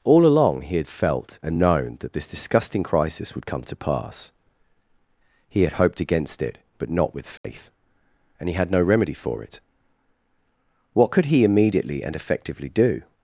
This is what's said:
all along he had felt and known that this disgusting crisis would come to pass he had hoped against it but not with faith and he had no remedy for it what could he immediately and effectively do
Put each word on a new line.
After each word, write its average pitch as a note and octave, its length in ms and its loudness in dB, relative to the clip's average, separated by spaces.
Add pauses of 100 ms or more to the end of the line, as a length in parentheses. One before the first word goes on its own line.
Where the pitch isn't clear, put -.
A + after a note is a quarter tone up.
all E3 220 6
along C3+ 380 4
he E2+ 140 -4
had D#2 100 -2
felt - 560 -4
and E2 160 -2
known D2 420 2
that - 140 -12
this - 140 -6
disgusting - 560 -2
crisis D#2+ 520 -2
would C2 100 -10
come B1+ 180 -8
to - 120 -12
pass - 560 -6 (1160)
he F#2+ 140 2
had D2+ 100 0
hoped F2+ 260 2
against - 420 -4
it B1 180 -8 (180)
but - 120 -8
not E2 240 -2
with C#2 120 -12
faith - 440 -16 (720)
and E2+ 80 -4
he E2+ 80 -4
had F2+ 160 0
no F2+ 100 2
remedy F2+ 320 2
for A#1 300 -8
it - 160 -20 (1300)
what A#2+ 180 4
could F3+ 140 2
he C#3+ 180 4
immediately G2+ 580 2
and D#2+ 140 -8
effectively - 540 -8
do G#2+ 340 0 (200)